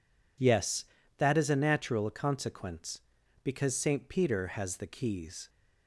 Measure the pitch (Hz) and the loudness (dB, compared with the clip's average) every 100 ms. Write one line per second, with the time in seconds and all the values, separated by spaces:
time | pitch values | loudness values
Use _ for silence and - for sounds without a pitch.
0 | _ _ _ _ 127 107 - - - _ | _ _ _ _ 4 4 2 -6 -8 _
1 | _ _ 143 156 143 139 151 147 - 113 | _ _ 2 4 4 2 4 2 2 -2
2 | 107 - 143 135 113 - 92 82 - - | -2 -2 -2 -2 -6 -8 -10 -10 -12 -16
3 | _ _ _ _ 143 127 139 127 156 139 | _ _ _ _ -6 -2 -2 0 0 -2
4 | - - 170 101 92 - 95 - 101 - | -2 -2 0 0 -2 -4 -6 -6 -10 -6
5 | 120 95 80 - - _ _ _ | -4 -4 -8 -14 -16 _ _ _